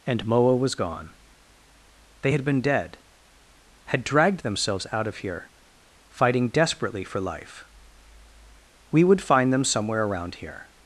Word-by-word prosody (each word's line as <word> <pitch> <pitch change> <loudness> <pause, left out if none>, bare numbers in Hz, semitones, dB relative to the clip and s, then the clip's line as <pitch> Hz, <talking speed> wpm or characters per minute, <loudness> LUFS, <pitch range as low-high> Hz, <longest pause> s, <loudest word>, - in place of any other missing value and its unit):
And 115 -6 -3
Moa 120 +3 +4
was 130 0 -1
gone! - - -7 1.1
They 135 - +1
had 140 -1 0
been 140 -3 +1
dead. 140 +1 -1 0.9
Had 125 - -2
dragged 155 - +3
themselves 100 -1 -2
out 110 -1 -3
of 105 - -8
here, - - -9 0.6
fighting 125 0 +1
desperately 140 - 0
for 100 - -7
life. 95 -3 -10 1.3
We 155 +3 +6
would 190 +1 +5
find 130 -8 +3
them 130 +1 +2
somewhere 110 -3 0
around 90 -4 -6
here. - - -15
125 Hz, 140 wpm, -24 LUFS, 110-140 Hz, 1.3 s, We